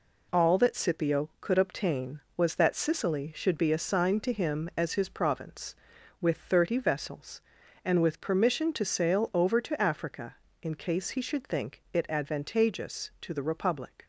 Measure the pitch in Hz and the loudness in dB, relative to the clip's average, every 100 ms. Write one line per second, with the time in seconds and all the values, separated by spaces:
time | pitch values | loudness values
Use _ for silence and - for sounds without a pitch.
0 | _ _ _ 180 165 190 240 - - 160 | _ _ _ 2 4 4 2 2 -2 0
1 | 147 143 151 _ - 185 190 - 190 135 | 0 0 -2 _ 0 2 2 0 -2 0
2 | 127 147 _ - 170 - 165 - - 330 | -4 -10 _ 0 0 4 2 2 -4 -2
3 | 185 147 147 - 196 160 160 160 - 190 | -2 -2 -6 -2 -2 2 0 0 0 0
4 | 180 208 - 214 165 151 165 - 165 - | 2 0 -2 -2 -2 -2 -4 -4 -2 -2
5 | 190 - 160 135 - - - - _ - | -4 0 0 0 -6 -12 -14 -16 _ -20
6 | - _ 170 160 - 180 170 240 220 143 | -20 _ -2 -2 2 2 4 2 0 -2
7 | - 147 - - _ _ - _ 185 180 | -6 -14 -16 -20 _ _ -20 _ 0 4
8 | 165 - - 190 233 - 320 302 202 - | 4 0 -2 2 2 2 -2 -2 -4 0
9 | 165 190 220 175 185 226 - 294 190 147 | 0 0 0 2 2 2 0 0 0 0
10 | 127 - 117 - _ _ 160 160 - 175 | -8 -8 -12 -12 _ _ -8 -6 -2 -2
11 | - - 254 285 - 156 113 - _ 175 | -2 -6 -4 -6 -2 -4 -4 -10 _ -2
12 | - 156 139 147 147 226 226 - 107 - | 0 -4 -2 -4 -2 2 2 0 -10 -10
13 | - _ - 143 139 160 190 147 123 - | -12 _ -8 -4 -4 -2 -2 -2 -8 -14